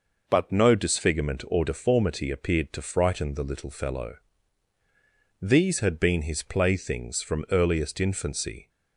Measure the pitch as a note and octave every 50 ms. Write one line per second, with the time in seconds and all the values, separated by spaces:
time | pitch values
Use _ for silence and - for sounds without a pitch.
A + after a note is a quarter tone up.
0 | _ _ _ _ _ _ G#2+ F#2 F2 _ G2 G2 A2+ A#2+ A#2+ G2 - E2 - -
1 | - F#2+ D#2+ D#2 D2+ D2 C#2 C2+ - - F2+ F2 D#2+ - D#2 - - B2 B2+ B2
2 | G#2+ E2+ - - D2 C2+ C2+ - - - F2 E2 D2 - - - - - - F2
3 | F2 F2+ F2+ - D#2 D2 C#2 C#2 C#2+ C#2 C#2+ - - C#2+ - - - C2+ C2 C2
4 | A#1+ A1+ - - _ _ _ _ _ _ _ _ _ _ _ _ _ _ _ _
5 | _ _ _ _ _ _ _ _ F#2+ G2 B2 D#3 F#3 F#3+ E3+ - A2 F#2+ E2 D#2+
6 | - F2 F2 E2+ D2 E2 D#2+ - - _ - F#2+ F2+ F#2 F#2+ F2+ - - B1+ A#1+
7 | A#1+ A#1 - - - - D#2+ D#2 D#2 - G2 F2+ F2 E2+ E2+ D#2+ D2 - - -
8 | F#2+ F#2+ F#2+ - - D#2+ C#2 - - - A1 - - _ _ _ _ _ _